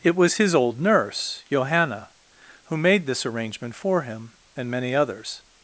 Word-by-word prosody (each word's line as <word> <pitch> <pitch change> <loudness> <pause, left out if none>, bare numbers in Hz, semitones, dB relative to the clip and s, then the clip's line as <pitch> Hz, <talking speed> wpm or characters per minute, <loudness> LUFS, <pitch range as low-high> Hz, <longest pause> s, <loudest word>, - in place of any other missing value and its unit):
It 170 -1 +4
was 175 -2 +4
his 205 -6 +3
old 120 0 +2
nurse, 210 +2 +1
Johanna, 155 +5 0 0.6
who 160 - -5
made 180 +3 +4
this 130 -3 -2
arrangement 115 0 -7
for 185 - -1
him, 115 -3 -13 0.2
and 125 -3 -7
many 125 +1 -3
others. 145 0 -2
145 Hz, 160 wpm, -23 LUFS, 120-175 Hz, 0.6 s, It